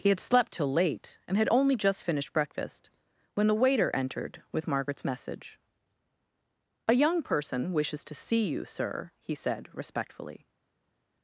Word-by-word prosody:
He 200 - +5
had 195 -2 +4
slept 245 +2 +4
till 140 -5 0
late, 170 0 0
and 190 - 0
had 220 +1 +3
only 270 +3 +5
just 195 -3 +1
finished 140 -4 -1
breakfast, 150 -2 -3 0.4
when 210 +1 +3
the 215 - +4
waiter 255 0 +4
entered 130 0 -4
with 155 - -3
Margaret's 140 -1 -1
message. 125 -3 -6 1.3
"A 230 - +7
young 305 +5 +4
person 145 - -1
wishes 150 -1 -1
to 150 - -8
see 225 +6 0
you, 145 - -3
sir," - - -5
he - - -5
said, - - -4
respectfully. - - -8
185 Hz, 155 wpm, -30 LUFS, 145-230 Hz, 1.3 s, A